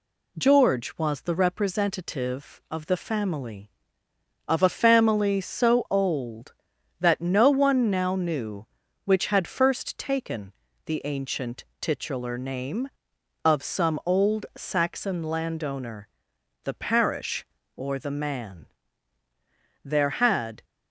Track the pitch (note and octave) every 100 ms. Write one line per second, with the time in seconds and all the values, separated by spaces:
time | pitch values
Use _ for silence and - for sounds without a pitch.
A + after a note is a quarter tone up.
0 | _ _ _ E3 C4 C#4+ A#3+ B2+ - -
1 | D#3 D3 - E3 F3+ - G3+ G#3 G3+ F#3+
2 | - D3 B2+ C3 - - _ D#3+ D3 F3+
3 | - G#3+ G3+ D3+ B2 G2+ G#2 _ _ _
4 | _ _ _ _ - D#3 F3+ - A#3 A#3
5 | A3 G#3+ G3+ G3 - - A#3 A#3+ - G3
6 | G3 D3+ B2 A2 - _ _ _ _ _
7 | F3 - F3 F#3+ B3+ C4+ C#4 C4 A3+ F#3+
8 | F#3 F#3+ F3 D3+ A2 G2+ G#2 _ _ _
9 | - F#3+ - G3+ E3+ - C4 B3+ - -
10 | - C4+ - A2+ G2 _ _ _ - D#3
11 | D3 C#3+ C3+ - B2 B2 - _ - D3
12 | - C3 B2 A#2+ C3 C3 C3 G3 C4+ _
13 | _ _ _ _ D#3+ D3 - - E3 D#3
14 | - F#3 G3+ G#3+ G3 - - F#3 E3+ -
15 | G3+ F3+ D#3+ D#3+ E3 D#3+ D3 C#3 B2 G#2+
16 | G#2 _ _ _ _ _ - - - A#3
17 | F#3+ E2+ - - - _ _ - C#3 C3+
18 | C#3+ C#3+ D3 C3+ G#2+ F2+ - _ _ _
19 | _ _ _ _ _ _ _ _ C#3+ D3
20 | C#3+ - A#3+ E3 A2+ A2 _ _ _